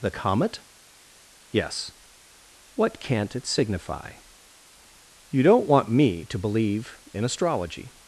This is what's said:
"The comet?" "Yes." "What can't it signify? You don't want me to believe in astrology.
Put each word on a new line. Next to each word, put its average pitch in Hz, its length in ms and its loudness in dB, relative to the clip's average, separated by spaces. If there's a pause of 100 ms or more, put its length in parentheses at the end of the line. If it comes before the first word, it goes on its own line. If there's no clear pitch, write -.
"The 101 100 -2
comet?" 107 520 -2 (880)
"Yes." - 400 -4 (840)
"What 226 240 0
can't 104 360 -2
it 123 100 -10
signify? 95 680 -4 (1160)
You 131 140 2
don't 208 240 6
want 131 240 4
me 113 340 2
to - 140 -8
believe 107 640 -2 (120)
in 101 100 -4
astrology. 123 680 -4 (180)